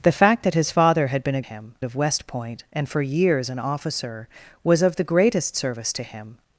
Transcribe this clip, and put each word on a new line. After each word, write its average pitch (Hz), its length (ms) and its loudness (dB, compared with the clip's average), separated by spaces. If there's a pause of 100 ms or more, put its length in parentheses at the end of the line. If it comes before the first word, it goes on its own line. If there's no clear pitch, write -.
The 170 80 6
fact 208 320 4
that 180 120 0
his 160 160 2
father 165 360 4
had 135 160 -4
been 135 120 -2
a 135 60 -2
him 110 420 -14
of 120 100 -8
West 147 320 -2
Point 117 460 -10
and 147 160 -4
for 151 140 -2
years 139 480 0
an 127 80 -6
officer, 123 720 -6 (360)
was 170 180 4
of 185 140 2
the 185 80 -2
greatest 180 520 2
service 117 380 -4
to 123 100 -8
him. 110 340 -14 (200)